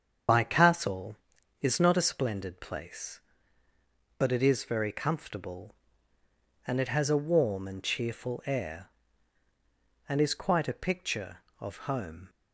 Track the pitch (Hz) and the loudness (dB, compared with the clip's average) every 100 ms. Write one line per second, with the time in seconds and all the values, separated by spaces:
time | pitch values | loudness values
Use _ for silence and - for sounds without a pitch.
0 | _ _ - 117 110 - 170 170 113 92 | _ _ 4 4 4 6 6 6 -2 -4
1 | 98 110 _ _ _ _ 135 - 175 180 | -8 -14 _ _ _ _ 0 4 4 4
2 | 170 - 123 101 95 92 - 80 82 - | 0 0 -2 -2 -6 -10 -8 -8 -8 -12
3 | - - _ _ _ _ _ _ _ _ | -14 -14 _ _ _ _ _ _ _ _
4 | _ _ 131 127 135 127 - 113 107 - | _ _ 0 4 4 2 0 -2 -2 -2
5 | - 165 - 101 87 90 101 - _ _ | -4 -4 -6 -10 -10 -12 -14 -20 _ _
6 | _ _ _ _ _ _ - 127 123 139 | _ _ _ _ _ _ -4 -2 0 0
7 | 143 147 151 170 120 98 95 95 - - | 2 0 4 4 4 -2 -6 -6 -6 -4
8 | 117 - 127 123 - 135 85 82 90 _ | -4 -4 -8 -6 -2 -2 -4 -10 -16 _
9 | _ _ _ _ _ _ _ _ _ _ | _ _ _ _ _ _ _ _ _ _
10 | - 143 151 - - 170 - - - 180 | -2 2 2 0 2 2 2 -4 -4 -4
11 | - 110 92 87 _ _ 107 - - 135 | -4 -6 -8 -14 _ _ -10 -8 -4 -4
12 | 90 85 90 _ _ | -4 -12 -18 _ _